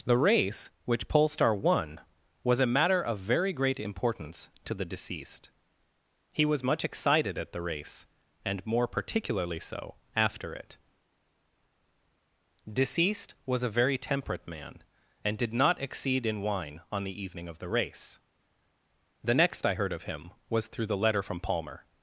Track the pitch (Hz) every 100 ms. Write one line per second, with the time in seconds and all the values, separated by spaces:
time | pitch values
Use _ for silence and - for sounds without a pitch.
0 | - 123 160 220 98 - - _ - 117
1 | - 151 151 - 127 104 143 147 78 80
2 | - _ _ _ 123 123 123 127 170 185
3 | 131 107 95 139 196 143 131 131 104 -
4 | 120 - 78 - - - - 98 87 90
5 | - 85 69 - - _ _ _ _ _
6 | _ _ _ - 151 147 123 156 - -
7 | 143 156 113 87 82 87 85 76 73 -
8 | - _ _ _ - 101 110 117 120 -
9 | - 220 - 104 87 82 - - - -
10 | _ 110 110 - 85 80 - - _ _
11 | _ _ _ _ _ _ _ _ _ _
12 | _ _ _ _ _ _ - 110 135 -
13 | 175 208 - - - 127 120 110 131 135
14 | - 139 - 92 - 78 - - _ _
15 | _ _ 107 107 117 117 147 175 139 -
16 | 135 131 113 107 101 101 82 82 - 101
17 | 98 95 95 85 85 80 90 117 95 -
18 | - - _ _ _ _ _ _ _ _
19 | _ _ 113 127 175 - 113 92 98 85
20 | - 76 82 - _ 113 - - 107 101
21 | 110 104 - 90 - 87 76 69 _ _